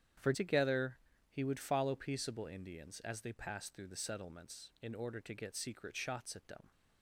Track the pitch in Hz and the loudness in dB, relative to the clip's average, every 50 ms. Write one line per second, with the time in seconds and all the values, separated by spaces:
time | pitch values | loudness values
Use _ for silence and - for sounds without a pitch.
0 | _ _ _ - - 139 135 - 196 175 156 143 139 135 131 131 131 131 123 - | _ _ _ 4 4 4 6 6 4 6 8 8 8 8 6 4 4 0 -2 -10
1 | - - _ _ _ _ _ 139 135 135 139 131 - - 143 135 135 135 135 135 | -20 -20 _ _ _ _ _ 0 2 2 2 0 2 4 4 6 6 4 2 0
2 | - - 135 131 - - 117 113 104 78 90 95 92 92 85 82 73 85 95 - | 0 -2 -2 0 0 -2 -2 -4 -4 -4 -4 -6 -6 -6 -6 -8 -8 -10 -10 -6
3 | - 113 113 107 - 117 113 - - 107 104 98 - - - - 98 92 92 - | -4 -4 -4 -2 -4 -6 -6 -4 -4 -4 -4 -4 -6 -8 -10 -10 -10 -8 -6 -4
4 | - - 110 101 95 87 82 85 90 - - - - - _ _ - 117 110 101 | -2 -2 -2 -4 -4 -8 -8 -12 -12 -12 -12 -14 -14 -16 _ _ -8 -6 -4 -2
5 | 120 120 113 113 - - 110 - 110 98 - - - 127 107 - - 85 - - | -4 -4 -4 -6 -6 -8 -6 -4 -6 -4 -4 -2 -4 -4 -4 -4 -8 -6 -4 -2
6 | - - 127 117 - - - - _ - - - - - _ _ _ _ _ _ | -2 0 -2 -2 -4 -8 -10 -10 _ -12 -14 -14 -14 -20 _ _ _ _ _ _